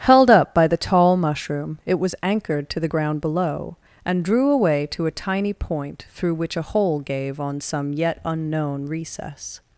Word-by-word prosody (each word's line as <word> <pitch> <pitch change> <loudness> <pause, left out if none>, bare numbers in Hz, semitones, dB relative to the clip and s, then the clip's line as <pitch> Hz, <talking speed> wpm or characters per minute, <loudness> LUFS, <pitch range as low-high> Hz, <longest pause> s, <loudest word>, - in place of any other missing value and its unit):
Held 260 -1 +9
up 215 -6 +7
by 165 -1 +7
the 170 +1 +1
tall 180 +1 +5
mushroom, 150 -2 -3
it 185 0 +1
was 185 -1 -2
anchored 170 -7 -2
to - - -3
the 165 - -1
ground 150 -2 -1
below, 165 +1 -3 0.3
and 180 0 0
drew 235 +10 +2
away 165 - +3
to 165 - -3
a - - 0
tiny 195 +3 -3
point 150 -7 -7
through 175 -2 -2
which 165 +2 -4
a 165 - -3
hole 175 -5 0
gave 135 +1 -6
on 140 0 -5
some 145 -1 -4
yet 165 +2 -2
unknown 155 -3 -3
recess. 155 -2 -9
165 Hz, 185 wpm, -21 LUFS, 150-180 Hz, 0.3 s, Held